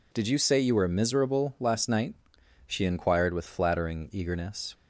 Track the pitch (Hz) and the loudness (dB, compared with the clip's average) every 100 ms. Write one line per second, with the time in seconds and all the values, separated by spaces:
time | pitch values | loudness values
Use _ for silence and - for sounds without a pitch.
0 | _ - 107 143 - 139 127 110 90 90 | _ -2 0 0 2 2 4 2 2 2
1 | 113 139 131 135 139 - 123 110 - 110 | 2 2 0 0 -2 -2 -2 0 0 0
2 | 120 - _ _ _ _ - - 95 87 | -2 -8 _ _ _ _ -12 -2 -2 0
3 | - 87 90 87 - - 87 85 82 82 | 2 2 2 0 -6 -2 0 2 -2 -6
4 | 78 101 87 87 87 - - - | -8 -6 -4 -4 -6 -8 -12 -14